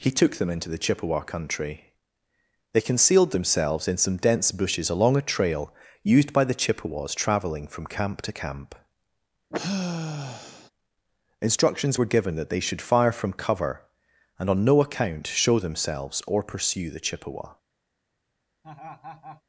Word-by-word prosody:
He - - +2
took - - +3
them 90 - -2
into 85 0 -5
the 80 0 -7
Chippewa - - -1
country. 75 -2 -7 0.8
They 110 - +4
concealed 175 +11 +6
themselves 80 -4 0
in 90 - -1
some 95 0 +2
dense 115 +5 +3
bushes 95 -4 -1
along 110 +10 +4
a 140 - +3
trail 80 - -1 0.3
used 145 +1 +4
by 140 - +5
the 125 -1 -2
Chippewas - - -2
traveling 90 -8 -1
from - - -12
camp 100 -1 -5
to - - -5
camp. 70 0 -10 2.7
Instructions 125 +4 +2
were 120 -2 -1
given 95 -8 +2
that 80 -3 -6
they - - -1
should - - -3
fire 120 -1 +4
from 105 -4 -5
cover 95 - -3 0.6
and 95 - -5
on 95 +1 +2
no 140 +4 +7
account 90 - -2
show 120 -1 +3
themselves 80 -7 -4
or 105 -1 0
pursue 95 -5 -2
the - - -12
Chippewa. - - -7
95 Hz, 140 wpm, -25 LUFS, 80-120 Hz, 2.7 s, no